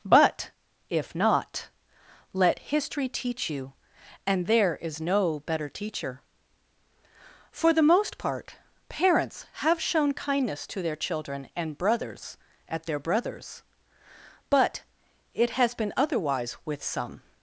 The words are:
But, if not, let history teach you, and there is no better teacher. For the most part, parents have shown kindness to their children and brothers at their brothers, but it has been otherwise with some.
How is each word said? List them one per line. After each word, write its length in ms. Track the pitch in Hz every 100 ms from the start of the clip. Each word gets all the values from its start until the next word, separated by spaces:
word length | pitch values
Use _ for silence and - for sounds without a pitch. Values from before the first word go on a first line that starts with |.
But, 480 | 190 247 294 - - _ _ _ _
if 240 | 165 -
not, 560 | 165 214 151 - - - _ _ _ - - _
let 260 | 190 180 -
history 480 | - 294 - - 262
teach 440 | - 247 233 -
you, 240 | 143 131 _ _ _ - -
and 220 | - 190 175
there 300 | 226 190 -
is 240 | 165 151
no 400 | 160 202 180 151
better 280 | - 160 147
teacher. 520 | - 208 - 143 127 _ _ _ _ _ _ _ _ _ - - - _
For 220 | - 330
the 100 | 320
most 340 | 302 359 415 -
part, 380 | 156 131 - - _ _ _
parents 580 | - 370 277 127 - -
have 260 | - 294 330
shown 320 | - 320 294
kindness 540 | 277 - 277 247 147 -
to 140 | 202
their 140 | 170
children 540 | 156 - 160 151 139 135
and 220 | - 160 147
brothers 600 | 185 226 117 107 - - _ _ _
at 180 | 160
their 140 | - 147
brothers, 640 | - 208 220 104 - - _ _ _ _ - - - - _
but 340 | 277 208 - _ _ _ _ _
it 180 | - 240
has 240 | - 240
been 180 | - 214 -
otherwise 600 | 294 254 151 135 120 -
with 180 | - 147
some. 400 | - 147 117 131 _ _